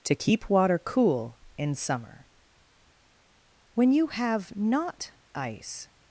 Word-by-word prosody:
To 145 - +3
Keep 220 +8 +1
Water 190 -3 +5
Cool 130 - +1 0.2
in 145 -1 -2
Summer, 130 -4 -2 1.5
when 245 +2 +6
you 315 +4 +4
have 225 - -2
not 260 +12 -2 0.2
Ice. - - -7
205 Hz, 110 wpm, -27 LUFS, 145-245 Hz, 1.5 s, when